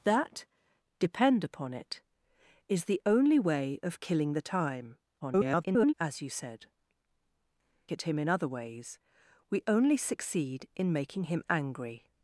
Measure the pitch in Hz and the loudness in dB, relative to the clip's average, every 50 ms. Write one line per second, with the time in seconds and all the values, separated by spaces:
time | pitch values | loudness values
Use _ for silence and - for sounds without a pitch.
0 | _ 208 208 254 320 - - - - _ _ _ _ _ _ _ _ _ _ _ | _ 4 2 2 0 -2 -10 -16 -18 _ _ _ _ _ _ _ _ _ _ _
1 | - 175 - - 247 277 262 214 170 143 - - 143 127 127 123 - _ - - | -2 -2 2 4 4 4 4 4 0 -4 -8 -8 -8 -8 -8 -10 -10 _ -16 -16
2 | _ _ _ _ _ _ _ _ _ _ _ _ _ - 202 175 - - 202 - | _ _ _ _ _ _ _ _ _ _ _ _ _ -2 -2 0 0 0 -2 0
3 | _ 208 208 240 277 294 311 285 202 170 151 143 135 135 139 - - 175 165 - | _ 4 4 6 6 6 6 6 4 4 2 2 0 -4 -6 -4 -6 -6 -6 -6
4 | - - 175 156 151 147 147 151 - - - 185 165 143 131 127 123 117 120 _ | -4 -2 0 2 2 0 0 -2 -4 -2 -2 -2 0 -2 -4 -6 -12 -16 -18 _
5 | _ _ _ _ 160 131 127 190 - - 143 175 165 190 190 240 214 294 302 _ | _ _ _ _ -6 0 0 2 2 2 0 0 0 2 4 4 4 4 2 _
6 | 165 151 - - 151 131 - - - 123 113 113 - _ _ _ _ _ _ _ | -4 -4 -4 -8 -10 -10 -10 -10 -10 -12 -12 -14 -18 _ _ _ _ _ _ _
7 | _ _ _ _ _ _ _ _ _ _ _ _ _ _ _ _ _ - 165 - | _ _ _ _ _ _ _ _ _ _ _ _ _ _ _ _ _ -10 -8 -6
8 | - 170 151 151 147 160 180 185 160 135 131 123 117 117 117 117 120 - - _ | -4 -4 -2 -2 0 0 0 0 -2 -4 -6 -8 -10 -10 -12 -14 -14 -16 -18 _
9 | _ _ _ _ _ _ _ _ _ _ 202 - _ - 214 220 254 285 294 262 | _ _ _ _ _ _ _ _ _ _ -4 -2 _ 2 2 4 4 4 2 2
10 | - - - - - - - 180 147 131 131 131 - _ _ - 185 180 165 147 | 0 -4 -6 -6 -6 -4 -2 -2 -2 -2 -6 -10 -12 _ _ -2 0 0 2 0
11 | 139 - - 190 180 156 170 160 - - 175 160 143 135 123 - 123 117 117 113 | -2 -4 -6 -6 -4 -2 -4 -4 -2 -2 -2 -2 -2 -4 -6 -8 -10 -10 -12 -14
12 | _ _ _ _ | _ _ _ _